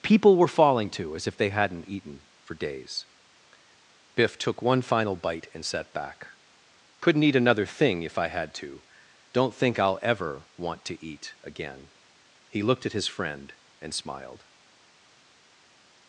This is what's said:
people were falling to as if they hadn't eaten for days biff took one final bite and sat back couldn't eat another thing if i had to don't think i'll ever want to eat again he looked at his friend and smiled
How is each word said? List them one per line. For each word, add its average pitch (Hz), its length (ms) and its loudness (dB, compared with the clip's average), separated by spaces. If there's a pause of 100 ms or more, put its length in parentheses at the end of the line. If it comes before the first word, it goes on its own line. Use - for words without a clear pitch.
people 208 360 8
were 170 100 6
falling 131 440 4
to 80 240 -8
as - 120 -6
if 98 100 -4
they 104 120 2
hadn't 95 380 -2
eaten 76 360 -12 (200)
for 82 120 -12
days 69 500 -8 (1080)
biff 117 220 2
took - 240 -4
one 127 200 2
final 110 340 0
bite 85 380 -6
and 80 120 -12
sat - 280 -8
back 71 340 -10 (720)
couldn't 151 240 2
eat 147 120 4
another 120 300 4
thing 92 380 0
if 80 140 -6
i 85 100 0
had 80 280 -8
to 69 280 -14 (500)
don't 123 200 2
think 120 260 0
i'll 98 220 2
ever 87 560 -4
want 85 280 -6
to 80 180 -12
eat 78 400 -14
again 71 480 -14 (580)
he 104 120 -4
looked 120 240 0
at 113 60 -4
his 101 160 -4
friend 73 460 -8 (260)
and 80 140 -12
smiled 67 520 -12 (1600)